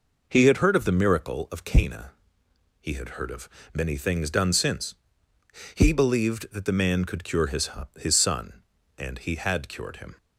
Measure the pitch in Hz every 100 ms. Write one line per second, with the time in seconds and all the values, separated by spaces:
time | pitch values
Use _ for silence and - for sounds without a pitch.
0 | _ _ _ 127 127 131 185 190 104 90
1 | 101 85 - 64 - - - - 69 55
2 | - _ _ _ _ _ _ _ - 67
3 | 65 - 64 62 - - - - 82 71
4 | 95 85 76 101 92 87 151 139 - -
5 | _ _ _ _ _ - - - 156 151
6 | 131 123 110 113 - 101 98 95 92 90
7 | 90 82 - 85 76 85 - - 69 -
8 | 80 - - 67 50 - _ _ _ -
9 | 67 64 - 80 95 90 69 - 50 -
10 | - - _